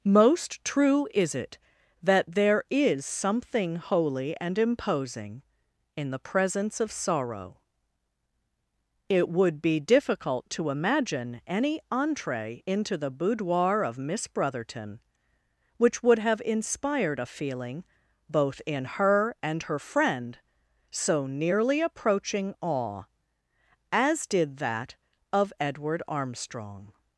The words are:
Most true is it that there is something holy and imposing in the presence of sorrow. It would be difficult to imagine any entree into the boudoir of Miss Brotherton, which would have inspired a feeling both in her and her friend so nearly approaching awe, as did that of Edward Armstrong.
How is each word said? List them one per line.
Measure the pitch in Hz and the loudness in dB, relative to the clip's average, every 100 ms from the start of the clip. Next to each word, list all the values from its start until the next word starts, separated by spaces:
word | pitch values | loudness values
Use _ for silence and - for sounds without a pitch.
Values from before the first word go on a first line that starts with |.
Most | 196 202 220 339 - - | 6 8 8 6 -2 -8
true | - 277 285 285 285 | -4 2 4 4 2
is | - 165 | 0 0
it | 127 - - _ _ _ _ | -2 -8 -14 _ _ _ _
that | 185 190 - | 2 2 2
there | 175 208 208 - | 2 2 2 0
is | 269 277 139 | 2 2 2
something | - - 196 226 - 240 175 | -4 -4 0 -2 -2 -2 -2
holy | 165 - 180 156 131 135 - | -4 0 2 2 -2 -4 -6
and | 175 185 | -4 0
imposing | 226 240 - 151 131 120 104 117 _ _ _ _ _ | 0 0 -2 -2 -2 -8 -10 -14 _ _ _ _ _
in | - 143 | -8 -6
the | 131 | -6
presence | - 190 190 196 208 - | 0 2 2 0 -4 -4
of | 220 | -6
sorrow. | - - 160 123 104 90 - _ _ _ _ _ _ _ _ _ _ _ _ _ _ _ | -4 -2 0 -2 -6 -10 -14 _ _ _ _ _ _ _ _ _ _ _ _ _ _ _
It | 185 170 | 2 2
would | 175 185 151 | 2 2 2
be | 165 156 | 0 0
difficult | 143 254 - 208 151 127 - | 4 4 4 -4 -2 -4 -4
to | - 156 | -4 -2
imagine | 139 180 302 247 143 120 120 | 0 0 0 0 -4 -6 -10
any | - 185 285 311 _ | -6 -2 -2 -4 _
entree | 247 302 285 - 120 110 120 | -4 -2 -4 -4 -6 -6 -8
into | - 196 208 175 | -4 -2 -2 -4
the | 143 | -4
boudoir | 131 175 233 180 175 180 214 | -2 -2 0 0 2 2 2
of | 147 120 | -2 -4
Miss | 139 208 - | -6 -6 -6
Brotherton, | 226 147 127 113 117 104 101 _ _ _ _ _ _ _ _ | -2 -2 -2 -8 -10 -12 -14 _ _ _ _ _ _ _ _
which | 240 - | 2 4
would | 240 220 | 4 4
have | 220 220 | 4 0
inspired | - 220 214 - 277 294 175 135 | 0 -2 -2 -4 -2 0 0 -2
a | 123 | -6
feeling | - 143 127 123 143 - _ _ _ _ | -6 -6 -6 -8 -10 -14 _ _ _ _
both | 156 139 - | 2 2 0
in | - 143 | -6 -4
her | 127 - 196 202 220 - | -4 2 4 4 2 -4
and | 151 160 | -4 -4
her | - 147 | -4 -6
friend | - 190 302 135 120 123 _ _ _ _ _ | 0 0 2 0 -6 -12 _ _ _ _ _
so | - - 156 135 | -4 0 0 0
nearly | 139 165 202 233 294 | -2 0 2 2 0
approaching | 330 - 233 202 - 208 196 - | -2 -2 0 0 -2 -4 -4 -6
awe, | 175 135 113 101 - _ _ _ _ _ _ _ _ | -4 -2 -4 -8 -14 _ _ _ _ _ _ _ _
as | 202 277 320 - | 2 2 0 0
did | 190 151 135 | 0 0 -2
that | 135 113 131 - _ _ _ | -4 -4 -6 -16 _ _ _
of | 202 202 - | 0 0 -2
Edward | 147 139 151 165 - | -4 -2 -4 -4 -2
Armstrong. | 151 131 117 - 123 104 98 101 _ _ | -4 -4 -8 -10 -10 -12 -14 -18 _ _